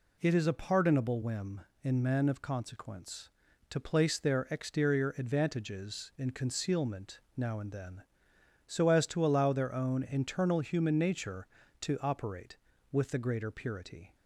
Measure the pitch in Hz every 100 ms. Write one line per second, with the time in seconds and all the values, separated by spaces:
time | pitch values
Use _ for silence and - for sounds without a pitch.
0 | _ _ 170 170 160 - - 190 170 147
1 | 120 120 113 110 98 101 - _ 135 127
2 | 123 135 143 135 - 127 - - - 98
3 | 82 - - _ _ _ _ 139 - 156
4 | 160 - 147 131 - 156 - 151 147 139
5 | 135 - 123 143 156 127 107 98 101 -
6 | - - 131 127 127 - - 180 127 98
7 | 98 - _ - 120 110 104 101 92 95
8 | - _ _ _ _ _ _ - 165 165
9 | - 175 160 139 139 135 131 127 131 131
10 | 135 139 131 - 185 170 139 175 160 151
11 | 170 185 107 92 - - - _ - 143
12 | 139 139 110 92 - - _ _ _ 135
13 | 135 135 120 117 110 - 131 98 - -
14 | 98 _